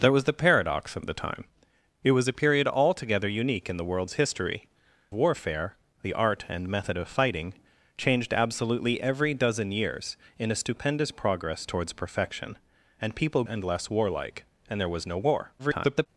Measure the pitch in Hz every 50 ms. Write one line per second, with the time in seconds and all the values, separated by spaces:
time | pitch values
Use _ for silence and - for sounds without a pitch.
0 | - 131 139 139 127 - 147 - 151 175 170 117 85 82 73 78 - - - -
1 | - - 80 - - - - - - _ _ _ _ _ _ _ _ _ _ _
2 | - 135 135 127 123 131 123 - 151 147 147 143 143 131 - 135 139 165 185 -
3 | 139 110 107 101 98 101 104 110 117 139 123 95 - - 90 87 85 87 90 92
4 | 92 - - - 147 - - - 92 85 85 - - _ _ _ _ _ _ _
5 | _ _ 101 107 147 175 143 - - 92 78 76 82 98 - _ _ _ _ _
6 | - 98 - - 113 110 101 - - - - 87 90 92 101 101 92 - 90 90
7 | 85 - - - 135 127 92 80 80 85 - - _ _ _ _ _ _ _ -
8 | - 139 127 123 117 - - 110 117 117 113 - 123 113 120 120 - 120 120 -
9 | - 131 135 135 151 151 147 127 127 120 110 113 104 98 98 107 110 80 62 -
10 | - - - _ - - _ - 113 110 110 - - - 117 - - 143 147 147
11 | 151 143 - - - 104 95 87 85 82 80 - - - - 90 87 82 - -
12 | 90 87 - - 95 - - - - - 104 - _ _ _ _ _ _ _ _
13 | 110 110 - - 160 151 - 135 120 113 113 107 95 90 87 87 - - 107 107
14 | 110 98 82 71 69 58 - - - _ _ _ _ - 110 104 95 87 85 82
15 | - 95 87 92 107 147 143 92 - - _ _ 127 147 - - - 220 - -
16 | - _ _